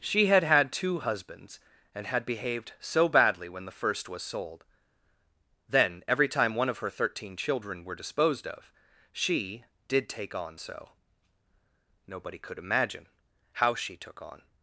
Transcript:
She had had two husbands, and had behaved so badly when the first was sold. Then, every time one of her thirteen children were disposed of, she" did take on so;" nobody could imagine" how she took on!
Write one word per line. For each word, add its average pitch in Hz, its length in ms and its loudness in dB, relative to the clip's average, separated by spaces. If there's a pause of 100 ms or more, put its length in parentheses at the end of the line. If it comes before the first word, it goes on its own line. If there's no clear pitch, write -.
She 208 220 2
had 190 180 6
had 147 300 6
two 180 260 -2
husbands, 101 600 -6 (340)
and 104 140 -8
had 120 180 -2
behaved 120 540 -4
so 165 280 2
badly 110 400 6
when 92 180 -10
the 95 60 -10
first - 380 -2
was 90 140 -8
sold. 85 420 -8 (1040)
Then, 95 380 4
every 131 200 4
time 120 280 2
one 127 140 2
of 117 100 -6
her 107 100 -4
thirteen 101 480 -4
children 101 480 -4
were 90 100 -6
disposed 143 520 0
of, - 260 -12 (400)
she" 117 500 -4 (240)
did 131 220 0
take 101 240 -8
on 80 260 -8
so;" - 360 -14 (1120)
nobody 90 320 -10
could - 180 -12
imagine" 104 500 0 (460)
how 120 220 4
she - 220 -8
took - 260 -16
on! 76 200 -16 (200)